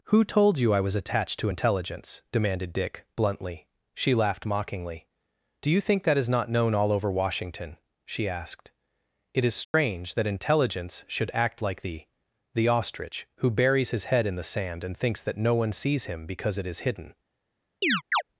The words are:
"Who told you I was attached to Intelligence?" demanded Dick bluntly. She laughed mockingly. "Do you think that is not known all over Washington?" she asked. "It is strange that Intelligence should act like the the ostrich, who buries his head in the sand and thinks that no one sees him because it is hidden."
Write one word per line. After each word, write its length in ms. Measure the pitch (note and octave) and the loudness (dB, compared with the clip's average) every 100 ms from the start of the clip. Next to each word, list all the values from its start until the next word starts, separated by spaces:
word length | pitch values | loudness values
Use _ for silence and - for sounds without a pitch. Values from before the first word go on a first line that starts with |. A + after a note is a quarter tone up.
"Who 180 | - G#3+ | 4 4
told 360 | A3 G#3 G#3 D#3 | 4 4 4 4
you 140 | A#2 | 4
I 80 | G2+ | 4
was 140 | G2 | 2
attached 440 | G2+ - A#2 G2 - | -2 0 -2 -2 -2
to 100 | - | -2
Intelligence?" 760 | E2+ A#2 G2 F2+ E2+ - - _ | 2 2 2 -2 -8 -8 -12 _
demanded 420 | A#2 G#2 F#2 F2+ | 0 0 -2 -4
Dick 320 | F2+ F2+ - _ - | -4 -4 -6 _ 0
bluntly. 500 | G#2 G2 F#2 E2+ _ _ _ | 0 0 -8 -10 _ _ _
She 200 | - - | -2 2
laughed 320 | A#2+ G#2 F#2+ | 4 2 0
mockingly. 640 | G#2+ G2+ G2+ F#2+ F2 D#2+ _ _ _ _ _ _ | -2 -2 -2 -6 -8 -10 _ _ _ _ _ _
"Do 80 | D3 | 0
you 100 | F#3 | 0
think 240 | - G3+ | 2 2
that 140 | E3+ C#3 | 4 2
is 100 | A#2+ | 2
not 220 | B2 A2+ | 0 2
known 240 | A#2 A#2 | 2 4
all 180 | G#2+ G#2 | 2 2
over 180 | G#2 G2+ | 2 2
Washington?" 680 | F#2 F#2+ - F2+ - E2+ D#2 _ _ | 0 0 -2 -6 -8 -12 -12 _ _
she 240 | - - G#2 | -10 -4 -4
asked. 440 | F2 E2+ - - _ _ _ _ _ _ | -4 -6 -10 -12 _ _ _ _ _ _
"It 120 | C3+ | 0
is 100 | A#2+ | 0
strange 580 | - - D#3+ C3+ F2+ F2+ | 0 0 0 0 -2 -4
that 140 | - G#2 | -2 -2
Intelligence 760 | G2 - D#3 B2 F#2 F2 - - | -2 0 2 2 -2 -6 -8 -6
should 240 | - G#2+ | -4 -2
act 300 | - A#2 - | 0 -2 -2
like 220 | G#2 F#2+ | -4 -4
the 260 | F#2 D#2+ _ _ _ _ _ | -8 -8 _ _ _ _ _
the 120 | A#2 A2+ | 0 2
ostrich, 600 | A#2+ - - D#2+ - - _ | 2 0 -8 -10 -10 -14 _
who 140 | B2+ | 0
buries 380 | A2 C3 C3+ B2+ | 4 2 2 0
his 160 | A2+ - | -2 0
head 200 | B2+ G#2 | 0 0
in 80 | |
the 80 | F2+ | -2
sand 400 | E2+ A2 F#2 E2+ | -2 -2 -4 -6
and 140 | F#2 F#2 | -8 -2
thinks 260 | B2 G#2+ | -2 0
that 140 | - - | -4 0
no 180 | A2+ | 2
one 160 | A#2 A2 | 2 2
sees 360 | G#2 C#3 C#3+ - | 0 0 0 -2
him 200 | E2 D#2+ | -6 -8
because 320 | F#2 A2 G2 | -4 -2 -2
it 80 | F2+ | -4
is 140 | F2 | -2
hidden." 340 | C3 A2 D#2 - _ _ _ _ _ _ D#4+ G3 _ - - | -2 -4 -12 -18 _ _ _ _ _ _ 0 0 _ -4 -4